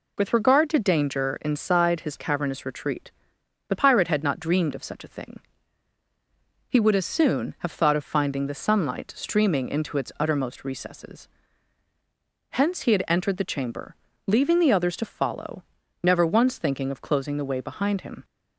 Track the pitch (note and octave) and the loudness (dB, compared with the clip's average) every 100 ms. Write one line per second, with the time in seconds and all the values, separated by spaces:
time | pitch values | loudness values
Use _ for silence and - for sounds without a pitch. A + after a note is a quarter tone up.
0 | _ - G3+ A#3 A3 C#4 D#4 D4 G3 D#3+ | _ -4 0 2 4 4 4 2 2 2
1 | C#3+ C#3 C3+ - D3+ D3 - F3 F3 E3+ | 2 0 -4 -4 -4 -4 0 2 4 0
2 | D#3 - - C#3+ C#3+ C3+ C3+ - D3 C3 | -4 -8 -4 -2 -2 -4 -8 -6 -6 -6
3 | - _ _ _ _ _ _ G3 C#4 A#3+ | -10 _ _ _ _ _ _ 2 4 4
4 | E3+ D3+ D3 - D#3+ F#3 D#3+ - - - | 2 0 0 -2 0 0 0 -4 -10 -12
5 | - - - - _ _ _ _ _ _ | -12 -14 -14 -16 _ _ _ _ _ _
6 | _ _ _ _ _ _ _ B3 G#3+ G3 | _ _ _ _ _ _ _ 2 4 2
7 | - - D4 C3+ A#2+ - E3+ - D#3 D3 | -2 0 2 2 -4 -6 -8 0 2 2
8 | - D3+ C#3+ C#3 C#3 C#3+ - G#3+ D3 F2 | 0 0 0 -2 -6 -4 0 0 0 -6
9 | - - - G#3 G#3+ C#3+ B2+ D3+ D3+ C#3+ | -12 -14 -2 0 2 0 -2 -4 -2 -4
10 | C3 - D#3 D3 B2+ - C3 C3+ - - | -6 -4 0 0 -2 -6 -10 -8 -12 -14
11 | - - - _ _ _ _ _ _ _ | -16 -18 -20 _ _ _ _ _ _ _
12 | _ _ _ _ _ - D#4 F4+ - G3 | _ _ _ _ _ 0 0 2 0 0
13 | - F3 G3 F#3 F#3+ - B2 - - - | 2 0 0 -2 -4 -2 -4 -6 -12 -20
14 | _ _ - A3+ C#4 F4 E4 F#3+ F3 - | _ _ 0 2 4 4 4 4 0 -2
15 | - _ C3 G2+ G1+ F2 _ _ _ _ | -8 _ -2 -2 -10 -12 _ _ _ _
16 | F3+ F3 E3 G#3 B3+ - D3+ C#3 C3+ C#3 | 2 4 4 4 2 0 -4 -2 -4 -6
17 | - C#3+ C3+ C#3+ C#3 C3 C3 - G3+ G3+ | -2 -2 0 -4 -2 -4 -6 -4 -2 -2
18 | - - - _ _ | -6 -14 -18 _ _